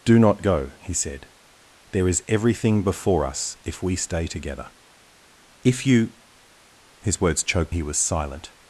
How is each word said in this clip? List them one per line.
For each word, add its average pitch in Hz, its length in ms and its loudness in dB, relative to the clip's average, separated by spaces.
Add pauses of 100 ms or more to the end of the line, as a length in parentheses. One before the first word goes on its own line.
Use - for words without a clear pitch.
Do 117 140 8
not 107 220 4
go," 73 380 0
he - 140 -10
said." 71 340 -8 (640)
There 92 160 0
is 90 200 0
everything 107 560 2
before 92 420 0
us - 380 -8
if - 200 -10
we 92 120 -2
stay 85 320 -6
together... 71 440 -12 (920)
if 127 220 2
you..." 117 280 4 (880)
His - 200 -4
words 82 240 0
choked 85 320 -2
he 82 80 -2
was 73 160 -6
silent. 76 540 -6 (180)